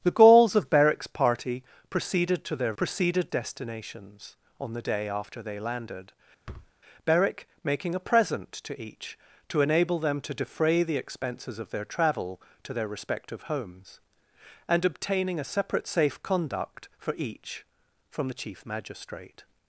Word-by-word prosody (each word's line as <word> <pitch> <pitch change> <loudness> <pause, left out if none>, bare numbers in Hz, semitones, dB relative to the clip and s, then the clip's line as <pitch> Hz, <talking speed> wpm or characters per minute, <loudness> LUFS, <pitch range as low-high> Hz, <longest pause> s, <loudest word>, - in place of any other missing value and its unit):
The 180 - +4
Gauls 230 0 +11
of 215 - +2
Beric's 150 -1 +5
party 125 +1 0 0.3
proceeded 180 -1 0
to - - -3
their 120 -4 -1
proceeded 180 -1 0
destinations 110 -5 -8 0.2
on 115 - -6
the 120 - -5
day 105 -2 -2
after 105 +3 -6
they 105 -2 -7
landed, 115 -4 -7 0.9
Beric 170 +5 +2 0.2
making 170 +5 -1
a - - -3
present 230 +4 +2
to - - -9
each - - -11 0.3
to 150 - +1
enable 170 +4 +3
them 145 -2 -1
to - - -7
defray 160 +5 +1
the 160 -3 -1
expenses 125 -4 -7
of 115 - -9
their 105 - -4
travel 150 - -1 0.2
to 135 - -8
their 115 -3 -3
respective 105 0 -7
homes, 95 - -7 0.7
and 170 +1 +3
obtaining 185 0 -1
a - - -5
separate 200 +4 -2
safe 150 -5 +1
conduct 175 -7 -3
for - - -4
each - - -8 0.4
from 135 -3 -4
the 130 - -5
chief 100 -5 -10
magistrate. - - -10
145 Hz, 145 wpm, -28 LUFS, 115-175 Hz, 0.9 s, Gauls